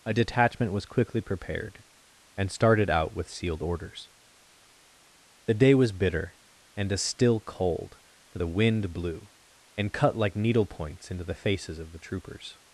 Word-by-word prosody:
A 110 - -1
detachment 120 0 +2
was 100 -2 -4
quickly - - 0
prepared, - - -7 0.5
and 95 -1 -2
started 110 0 +5
out 80 -1 +2
with - - -7
sealed 85 -3 -5
orders. 85 +1 -6 1.4
The 115 - +3
day 135 +5 +8
was 130 -4 +5
bitter, 90 -4 -2 0.4
and 100 -1 -3
a 100 - 0
still 115 +5 +3
cold, 95 -3 -4 0.3
for - - -11
the 85 - -2
wind 105 0 +2
blew, 85 -2 -7 0.5
and 105 0 -2
cut 145 -4 +2
like 105 -2 0
needle 110 0 +3
points 80 -1 -12
into 90 -2 -8
the - - -5
faces 95 -6 -3
of 80 0 -13
the 80 - -15
troopers. 95 +3 -11
100 Hz, 160 wpm, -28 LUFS, 85-115 Hz, 1.4 s, day